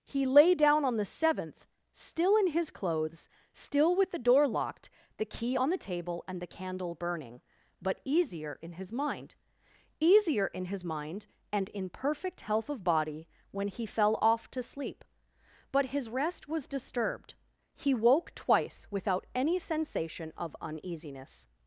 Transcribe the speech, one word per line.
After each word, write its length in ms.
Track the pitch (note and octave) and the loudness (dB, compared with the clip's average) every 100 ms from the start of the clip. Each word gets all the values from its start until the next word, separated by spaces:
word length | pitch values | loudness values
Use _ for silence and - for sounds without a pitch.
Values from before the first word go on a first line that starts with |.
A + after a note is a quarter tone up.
He 200 | _ C#4 | _ 0
lay 300 | C4 C#4 E4+ | 8 8 8
down 280 | D4+ D4 D4+ | 6 4 4
on 120 | C#4 A#3 | 2 0
the 80 | |
seventh, 600 | G3+ - D#4+ A3+ E3 - _ _ _ | -2 0 0 0 -6 -12 _ _ _
still 440 | - - - F4+ G#4+ | -14 -8 0 2 4
in 100 | F#4+ | 4
his 240 | D4 D#4+ | 0 -2
clothes, 560 | - F3+ D#3+ D#3 D#3+ - _ _ | -4 -2 0 -2 -6 -14 _ _
still 420 | - - C#4 D#4+ | -10 -2 2 4
with 160 | F4+ F#4+ | 4 0
the 80 | E4 | 0
door 280 | A#3+ C4 C#4+ | 4 4 4
locked, 420 | D#3+ B2 - - _ _ - | 0 -4 -6 -18 _ _ -8
the 80 | |
key 300 | A3 - A#3+ | -8 -4 -2
on 160 | B3+ C4+ | 0 0
the 80 | F#4 | -2
table, 460 | - F3 E3+ F3 - | -4 -6 -4 -6 -6
and 140 | F3+ | -8
the 60 | F3+ | -8
candle 480 | - F#3 F#3 F3 | -8 -6 -4 -6
burning, 460 | E3+ F3 E3+ B2 A#2+ _ _ _ _ | -4 -4 -4 -8 -16 _ _ _ _
but 180 | F3 - | -4 -4
easier 540 | B3+ D#4 C#4+ E3+ D3+ - | 0 0 0 -4 -6 -8
in 120 | E3 | -10
his 180 | E3+ F#3 | -10 -8
mind. 420 | A#3+ D4 E3 C3+ - _ _ _ _ _ _ | -4 -4 -6 -10 -20 _ _ _ _ _ _
Easier 480 | E4 G#4 G#4 A3+ F#3+ | 6 6 6 0 0
in 180 | F#3 F3+ | -2 -4
his 180 | F#3+ | -4
mind, 420 | E3+ D#3 D3+ F#3+ - _ _ | -4 -4 -4 -8 -12 _ _
and 160 | G#3 F#3+ | -2 -2
in 200 | G3+ F#3+ | -4 -8
perfect 520 | - C#4 D4+ F#4 - | -2 -2 -2 -6 -8
health 280 | - G#3+ A3 | -2 -2 0
of 140 | C4+ | -2
body 420 | F3 D#3+ D#3 D3+ E3 _ _ | 2 2 0 -6 -12 _ _
when 180 | G3 G3+ | -4 -4
he 180 | - A3+ | -4 -4
fell 320 | - G#3 G#3+ | 2 2 4
off 300 | A3 G#3+ - | 2 2 -2
to 120 | B3+ | -6
sleep. 420 | B3 - B3+ - - _ _ _ _ _ _ | -6 -6 -8 -8 -20 _ _ _ _ _ _
But 140 | F3+ F#3 | -2 0
his 220 | C#4+ A3+ | -2 -2
rest 400 | B3 D#4 F4 - | -2 -2 -4 -4
was 180 | D#4 - | -6 -4
disturbed. 680 | C#4 - B3 G#3+ B2+ - - _ _ _ | -6 -4 -2 -2 -4 -12 -20 _ _ _
He 200 | _ C#4 | _ 0
woke 400 | B3 A#3 D4 - | 4 6 4 2
twice 520 | - - G3+ C#3+ - - | -8 2 2 2 -8 -6
without 360 | G3 G3+ F#3 - | -4 -2 -2 -4
any 240 | B3+ C#4+ F4 | -2 0 -2
sensation 760 | - D#4 D#4 F#3+ D#3+ - D#3+ - | -2 -4 -2 -4 -6 -6 -10 -6
of 200 | E3 - | -8 -6
uneasiness. 880 | D#3 D#3 F3+ E3 D#3 C3+ C3+ - - _ | -8 -6 -6 -8 -8 -10 -10 -10 -10 _